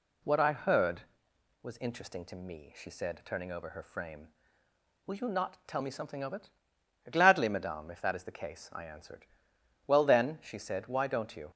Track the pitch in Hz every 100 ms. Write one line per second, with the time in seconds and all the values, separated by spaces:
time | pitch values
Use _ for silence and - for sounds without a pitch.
0 | _ _ - 147 147 143 - 139 90 87
1 | - _ _ _ _ _ 123 - 123 117
2 | - 92 85 92 92 80 71 - 92 -
3 | 90 82 - 95 90 87 82 95 - -
4 | 85 76 80 _ _ _ _ _ _ _
5 | - 202 247 185 - - - 147 139 -
6 | 151 143 135 190 - _ _ _ _ _
7 | - 160 185 175 113 101 87 78 76 87
8 | 98 90 - - 78 78 - - 82 78
9 | - - _ _ _ _ _ _ - 143
10 | 143 123 127 160 - 104 - 98 98 131
11 | 135 127 107 85 76